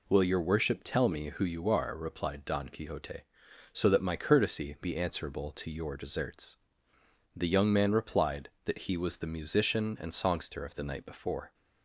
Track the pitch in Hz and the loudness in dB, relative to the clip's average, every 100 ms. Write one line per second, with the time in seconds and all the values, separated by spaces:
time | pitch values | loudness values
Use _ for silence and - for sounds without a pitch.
0 | _ 98 92 92 82 107 - - - 131 | _ 4 6 2 4 2 2 -2 0 2
1 | 120 78 73 - 92 85 92 101 - 80 | 2 2 -6 -2 -2 0 0 0 0 -4
2 | 80 - 76 71 - 73 69 - 76 73 | -8 -4 -6 -4 -4 -4 -4 -10 -8 -8
3 | - - _ _ - - - - 104 95 | -8 -12 _ _ -20 -20 -12 2 6 6
4 | 92 85 - 147 104 - 71 71 90 82 | 2 -4 4 4 4 0 -6 -6 -4 -2
5 | 87 - 76 71 73 - - 78 80 69 | -2 -2 -6 -6 -8 -8 -8 -6 -6 -6
6 | 69 90 71 - - - _ _ _ _ | -6 -4 -4 -8 -14 -14 _ _ _ _
7 | _ _ _ - 87 95 104 104 101 107 | _ _ _ -2 2 4 6 4 4 2
8 | - 98 78 71 71 _ - - - 87 | 2 2 2 -2 -10 _ -6 -6 -2 -2
9 | 87 - 80 80 76 104 - 110 107 107 | -2 -2 -4 -6 0 2 2 0 -2 -4
10 | 82 - 95 85 - - 71 - 71 69 | -4 0 0 0 -4 -8 -8 -6 -6 -6
11 | - - 92 71 - _ _ _ | -10 -8 -6 -6 -8 _ _ _